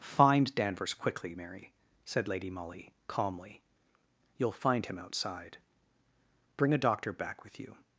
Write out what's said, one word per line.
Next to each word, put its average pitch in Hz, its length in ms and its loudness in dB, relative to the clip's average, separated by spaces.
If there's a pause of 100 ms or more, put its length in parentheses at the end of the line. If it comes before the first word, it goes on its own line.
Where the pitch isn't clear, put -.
"Find 139 540 6
Danvers 101 400 -2
quickly, 90 400 -4
Mary!" 87 400 -14 (320)
said 107 220 -2
Lady 95 220 -4
Molly, 90 440 -10 (120)
calmly. 98 560 -4 (760)
"You'll 117 160 0
find 123 320 2
him 92 120 -8
outside. 87 600 -8 (1000)
Bring 143 180 4
a 147 40 4
doctor 113 340 2
back - 320 -8
with - 160 -18
you." 107 160 -14 (220)